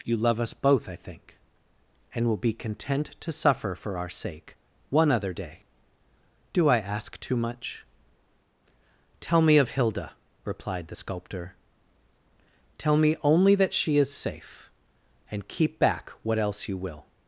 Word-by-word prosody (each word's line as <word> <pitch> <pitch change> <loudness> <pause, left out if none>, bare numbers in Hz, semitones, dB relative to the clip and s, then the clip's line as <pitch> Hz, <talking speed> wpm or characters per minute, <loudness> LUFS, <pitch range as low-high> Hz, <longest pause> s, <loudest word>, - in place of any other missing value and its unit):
"You 115 0 -1
love 115 +1 +2
us 115 -1 -1
both, 135 -6 +2
I 90 - -8
think, - - -17 0.7
and 115 - -1
will 115 -2 +1
be 115 0 0
content 135 +7 -4
to 165 - -5
suffer 140 - +2
for 95 +1 -7
our 90 0 -5
sake, 80 -2 -3 0.3
one 155 +1 +4
other 100 -7 0
day. - - -11 0.9
Do 170 -4 +4
I 125 -4 +5
ask 105 +1 -5
too 125 - -2
much?" 120 0 -5 1.3
"Tell 165 -1 +3
me 155 -1 +7
of 135 -5 +4
Hilda," 110 - -1 0.3
replied 90 -3 -6
the - - -6
sculptor; 90 -1 -7 1.2
"tell 150 -1 +2
me 155 +1 +4
only 180 +7 +6
that 195 -1 +2
she 150 -2 +3
is 140 -1 +4
safe, - - -4 0.6
and 100 -2 -7
keep 160 -1 -1
back - - +1
what 110 0 0
else 105 -1 -1
you 95 - -3
will." 90 -5 -9
115 Hz, 155 wpm, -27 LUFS, 100-150 Hz, 1.3 s, me